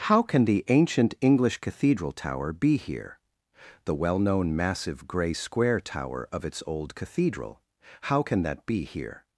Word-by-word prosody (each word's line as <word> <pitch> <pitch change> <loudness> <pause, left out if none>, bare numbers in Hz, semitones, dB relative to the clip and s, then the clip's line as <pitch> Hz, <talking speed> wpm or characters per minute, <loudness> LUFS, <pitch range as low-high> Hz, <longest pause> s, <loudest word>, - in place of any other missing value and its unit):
How 215 +2 +6
can 140 - +4
the 105 -3 +2
ancient 125 -4 +5
English 130 -3 +5
Cathedral 140 - 0
tower 65 +4 -6
be 145 - +3
here! 135 - -8 0.7
The - - -1
well 85 +4 0
known 95 -5 +1
massive 90 +3 -3
gray 85 -2 -1
square 115 +7 0
tower 65 -7 -8
of - - -6
its - - -7
old 75 -1 -7
Cathedral? 170 - -4 0.4
How 140 +1 +1
can 95 -10 0
that 75 -4 -6
be - - -2
here! - - -11
95 Hz, 160 wpm, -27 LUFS, -, 0.7 s, How